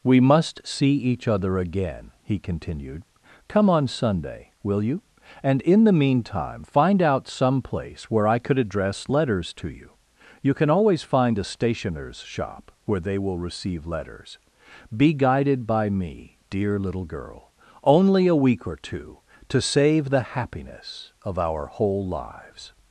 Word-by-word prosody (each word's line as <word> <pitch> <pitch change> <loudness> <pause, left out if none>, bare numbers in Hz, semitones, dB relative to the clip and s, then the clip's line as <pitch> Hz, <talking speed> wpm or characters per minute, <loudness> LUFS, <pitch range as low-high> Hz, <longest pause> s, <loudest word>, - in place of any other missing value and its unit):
"We 130 0 +7
must 150 +5 +4
see 140 -1 +2
each 125 -2 -2
other 95 -4 0
again," 90 -1 -5
he 105 - -4
continued. 80 -7 -9 0.4
"Come 210 -2 +4
on 155 -6 +3
Sunday, 100 - -4
will 100 0 -1
you? 140 - -3 0.4
And 135 -1 +2
in 190 +6 +6
the 215 -2 +7
meantime 135 - 0
find 180 +7 +3
out 140 -6 +2
some 130 0 0
place - - -10
where 110 -2 +2
I 115 +2 +3
could 140 +3 -1
address 100 -5 -2
letters 115 - 0
to - - -10
you. - - -18 0.5
You 140 0 +1
can 155 -2 +2
always 195 0 +4
find 125 -5 +2
a 100 - -2
stationer's 90 - -5
shop - - -10
where 105 -3 -1
they 100 +2 -4
will 95 -2 -4
receive 85 -1 -7
letters. 85 -1 -10 0.6
Be 145 +8 +5
guided 135 -3 +2
by 110 -2 0
me, 90 -9 -7
dear 100 +1 -2
little 95 -1 -6
girl. 80 - -14 0.3
Only 185 +5 +6
a 175 -2 +5
week 130 -6 +2
or - - -8
two, - - -13 0.3
to - - +2
save 150 0 +3
the 135 -1 +3
happiness 110 - -10
of - - -7
our 80 -3 -3
whole 100 -3 -2
lives." 90 - -11
120 Hz, 155 wpm, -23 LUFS, 95-140 Hz, 0.6 s, We